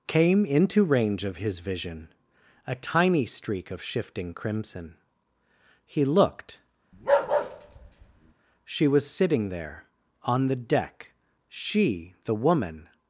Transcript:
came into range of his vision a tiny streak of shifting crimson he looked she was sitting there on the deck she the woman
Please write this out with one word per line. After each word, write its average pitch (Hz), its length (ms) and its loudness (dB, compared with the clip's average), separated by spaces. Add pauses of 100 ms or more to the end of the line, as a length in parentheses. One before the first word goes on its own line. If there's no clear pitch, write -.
came 180 380 4
into 175 380 4
range 113 400 2
of 95 140 -6
his 95 220 -4
vision 85 500 -8 (580)
a 131 80 -4
tiny 165 500 2
streak - 460 -6
of 90 100 -10
shifting 90 540 -8
crimson 104 600 -6 (880)
he 147 200 0
looked - 540 0 (2000)
she - 240 0
was 139 200 4
sitting 139 420 0
there 80 340 -10 (400)
on 131 240 2
the 131 80 0
deck 117 560 -2 (360)
she 95 760 -2
the 113 100 -2
woman 107 540 0 (220)